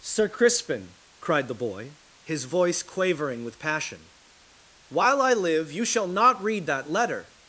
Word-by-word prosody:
"Sir 215 Hz, -2 st, +1 dB
Crispin," 235 Hz, -, +1 dB, 0.2 s
cried 150 Hz, -6 st, 0 dB
the 125 Hz, -, -6 dB
boy, 120 Hz, +2 st, -8 dB, 0.3 s
his 155 Hz, -5 st, -4 dB
voice 175 Hz, +3 st, +1 dB
quavering 150 Hz, -10 st, -2 dB
with 115 Hz, -1 st, -12 dB
passion, 155 Hz, 0 st, -4 dB, 0.8 s
"while 270 Hz, +3 st, +4 dB
I 260 Hz, -1 st, +5 dB
live 160 Hz, -7 st, 0 dB
you 220 Hz, +10 st, -3 dB
shall 225 Hz, -4 st, +1 dB
not 240 Hz, +8 st, +5 dB
read 210 Hz, -4 st, -3 dB
that 145 Hz, -1 st, -2 dB
letter!" 235 Hz, +8 st, -2 dB
170 Hz, 150 wpm, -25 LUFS, 145-220 Hz, 0.8 s, I